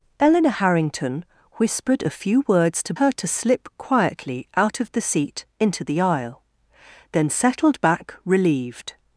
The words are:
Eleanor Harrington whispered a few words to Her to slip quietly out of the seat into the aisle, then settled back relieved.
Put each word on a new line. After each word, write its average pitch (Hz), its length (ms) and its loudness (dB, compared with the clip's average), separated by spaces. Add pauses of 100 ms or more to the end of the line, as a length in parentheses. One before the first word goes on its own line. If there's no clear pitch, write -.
(180)
Eleanor 320 300 4
Harrington 165 760 0 (280)
whispered - 500 -2
a 240 60 0
few 240 380 0
words 170 360 2
to - 120 -8
Her 277 160 2
to - 160 -8
slip - 500 -2
quietly - 760 -2
out 208 240 0
of 233 120 -4
the 233 100 -2
seat - 440 -4 (140)
into 214 240 0
the 147 160 -4
aisle, 143 440 -2 (680)
then 156 180 2
settled 254 520 2
back - 320 0 (120)
relieved. 160 680 0 (220)